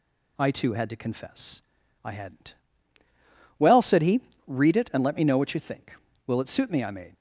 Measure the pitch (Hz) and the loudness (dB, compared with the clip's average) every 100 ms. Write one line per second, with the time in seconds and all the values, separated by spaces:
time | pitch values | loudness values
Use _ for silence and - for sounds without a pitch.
0 | _ _ _ - 139 139 131 107 113 113 | _ _ _ -2 -2 0 -2 -2 -6 -6
1 | 117 107 - - - - _ _ _ _ | -8 -10 -14 -14 -14 -14 _ _ _ _
2 | 117 104 98 - - _ _ _ _ _ | -14 -12 -14 -16 -20 _ _ _ _ _
3 | _ _ _ _ _ _ 151 247 - 180 | _ _ _ _ _ _ 6 6 6 2
4 | 160 240 - _ - 131 147 190 240 135 | 4 0 -4 _ -8 2 4 4 -2 -2
5 | 131 151 151 131 139 - - 117 - - | -2 0 2 2 -2 -6 -10 -16 -16 -20
6 | _ _ - 127 131 - 262 147 104 98 | _ _ -4 -4 0 -2 0 -2 -4 -10
7 | 85 _ | -16 _